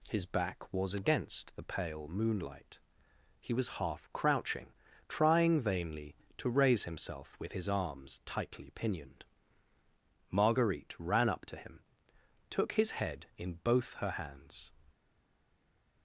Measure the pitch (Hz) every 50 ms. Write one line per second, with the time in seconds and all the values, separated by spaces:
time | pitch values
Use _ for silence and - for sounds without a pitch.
0 | - - - 104 92 - - 95 87 90 - _ - - - 92 95 95 95 101
1 | 104 151 156 117 76 - - - - - - - 85 - - - 90 82 78 78
2 | 76 73 85 101 113 113 110 98 82 69 69 67 - _ - - _ _ _ _
3 | _ _ _ _ _ _ _ _ - - 120 120 123 - - - 95 85 78 -
4 | - - - - - 151 143 127 - - - - - - _ _ _ _ - -
5 | _ _ - - 156 156 160 170 170 165 170 151 117 107 95 90 87 82 78 78
6 | 73 76 - _ _ _ - - - 127 117 139 139 131 123 104 - 85 85 76
7 | - - 78 69 67 - - - 82 82 - 92 87 98 101 98 90 80 69 67
8 | 67 65 - - _ - - - 90 - - - 76 71 _ - - 110 95 82
9 | 71 67 69 _ - _ _ _ _ _ _ _ _ _ _ _ _ _ _ _
10 | _ _ _ _ _ _ - 98 104 113 113 127 123 107 85 71 - _ - -
11 | 82 85 101 113 123 113 92 - - - - - - - 65 - _ _ _ _
12 | _ _ _ - _ _ _ _ _ _ - - 180 - - - 220 214 - -
13 | 107 82 73 71 - - _ - 92 92 87 85 _ 120 120 127 123 - - -
14 | 104 98 - - 82 71 69 69 69 73 - - - - _ - - - _ _
15 | _ _ _ _ _ _ _ _ _ _ _ _ _ _ _ _ _ _ _ _